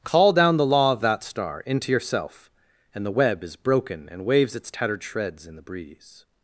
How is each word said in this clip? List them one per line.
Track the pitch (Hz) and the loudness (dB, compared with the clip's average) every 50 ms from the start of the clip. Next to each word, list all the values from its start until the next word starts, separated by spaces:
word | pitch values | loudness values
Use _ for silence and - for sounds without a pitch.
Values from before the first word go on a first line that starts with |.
| _ | _
Call | - - 165 190 202 180 | 4 4 6 6 6 6
down | 175 170 170 165 | 6 4 4 4
the | 156 143 | 2 2
law | 135 139 143 139 135 131 | 4 4 4 4 2 2
of | 110 | 2
that | 110 113 110 - - | 2 0 0 0 -4
star | - - 117 95 82 73 76 | -10 -8 -6 -6 -6 -8 -10
into | - 127 135 135 - - | -6 -4 -4 -2 0 0
yourself, | 131 120 - - - 104 78 73 - - - _ _ _ _ _ _ _ _ _ _ | -2 -2 0 -2 -4 -4 -4 -6 -14 -20 -20 _ _ _ _ _ _ _ _ _ _
and | 104 101 | -6 -6
the | 104 | -2
web | 98 123 139 120 101 85 87 | 0 0 0 0 0 -4 -8
is | 85 - | -14 -16
broken | _ _ 131 135 131 - - 90 78 73 78 | _ _ 2 2 2 0 -2 -12 -12 -12 -16
and | 85 90 95 | -14 -8 -2
waves | 110 135 143 139 117 - | 2 2 2 2 2 -2
its | - - - | -12 -12 -12
tattered | - - 120 110 104 98 - | -6 -4 -4 -4 -4 -6 -8
shreds | - - 110 107 92 80 78 82 | -8 -6 -6 -6 -6 -8 -12 -18
in | 82 80 | -18 -18
the | 80 | -18
breeze. | 73 - 92 90 82 73 76 _ - - - - _ _ _ _ | -14 -12 -12 -12 -12 -14 -18 _ -20 -20 -20 -20 _ _ _ _